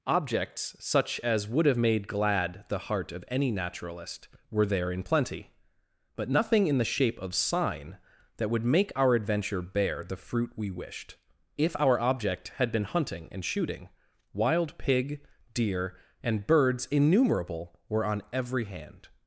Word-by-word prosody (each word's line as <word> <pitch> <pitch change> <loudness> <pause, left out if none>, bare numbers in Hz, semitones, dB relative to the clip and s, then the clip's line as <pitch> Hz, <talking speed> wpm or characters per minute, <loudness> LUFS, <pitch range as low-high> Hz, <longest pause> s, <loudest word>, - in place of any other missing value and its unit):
Objects - - -1
such - - +1
as 110 -3 0
would 150 +8 +3
have 135 -4 +5
made 110 -3 +2
glad 100 -2 0
the - - -4
heart - - -2
of 90 0 -9
any 130 0 +1
naturalist 85 -3 -6 0.2
were 105 -1 +3
there 90 -3 0
in 95 0 -4
plenty, - - 0 0.6
but - - -5
nothing 210 - +4
in 140 -3 +3
the 120 - +3
shape 120 0 +1
of 90 -1 -7
sign 85 +7 0 0.4
that 110 - -1
would 115 0 0
make 170 +12 +3
our 130 -2 +5
adventure 105 -3 -1
bear 95 -1 -1
the 95 +2 -6
fruit 120 +5 -3
we 105 -2 -4
wished. 90 -1 -10 0.4
If 160 +3 +1
our 130 -4 +5
object 105 -7 -1
had 125 -3 0
been 110 -2 0
hunting 100 - -2
and 95 -2 -8
shooting, - - -2 0.4
wild 165 -2 +1
pig, 135 +2 0 0.3
deer, 95 -5 -1 0.2
and 110 -4 -1
birds 130 -6 +4
innumerable 145 - +3
were 110 0 0
on 105 -1 -1
every 125 -2 -1
hand. 90 -6 -13
110 Hz, 160 wpm, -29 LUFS, 95-130 Hz, 0.6 s, have